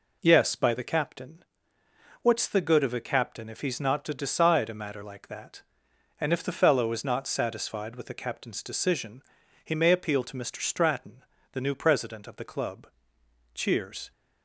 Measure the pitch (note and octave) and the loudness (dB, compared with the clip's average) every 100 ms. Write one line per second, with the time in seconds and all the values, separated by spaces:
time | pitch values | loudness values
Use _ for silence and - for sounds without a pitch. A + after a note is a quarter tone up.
0 | _ _ E3 D#3+ - - B2 A#2 - E3 | _ _ 6 6 6 2 0 0 -2 -2
1 | C#3+ - C3 E3 _ _ _ _ _ _ | -2 -10 -16 -16 _ _ _ _ _ _
2 | - - A#3+ A#3 - G3+ D3+ D#3 C3+ A#2+ | -20 0 2 2 0 -2 4 4 4 -2
3 | - C3+ B2 - A2 A2 C#3 B2 C#3 C#3+ | 0 0 0 -6 -12 -6 -6 -2 -2 -2
4 | - C3+ C#3 - E3+ D#3+ A2 G#2+ G#2 G#2 | -4 -6 -6 2 4 4 0 -6 -10 -10
5 | G#2 G2+ - G#2+ - - _ _ _ _ | -12 -14 -12 -14 -14 -20 _ _ _ _
6 | _ _ D3+ E3+ - - E3+ C3+ A2+ A#2 | _ _ -2 -2 -2 4 4 4 0 -2
7 | C#3+ B2+ - - A#2+ G#2+ - G#2 G#2+ B2 | -2 -4 -4 -4 -4 -4 -8 -8 -8 -10
8 | - B2 B2+ - A#2+ - - A#2 F#3+ D#3+ | -12 -8 -8 -8 -12 -12 -8 -2 0 0
9 | G#2+ B2 _ _ _ _ - D#3 E3 F3+ | -4 -16 _ _ _ _ -6 2 4 4
10 | E3+ C#3+ B2 B2+ A#2+ - - - E3 C#3 | 2 0 0 -6 -8 -6 -6 0 0 0
11 | - A#2 _ _ _ C3+ C3+ C#3 D#3+ C#3+ | -10 -20 _ _ _ -4 -4 2 4 4
12 | A2 A2 G#2 - A#2 - A2 G2 - _ | 0 -12 -14 -14 -10 -6 -6 -8 -18 _
13 | _ _ _ _ _ - G3+ C#3 G2 - | _ _ _ _ _ -6 0 0 0 -12
14 | - _ _ _ | -14 _ _ _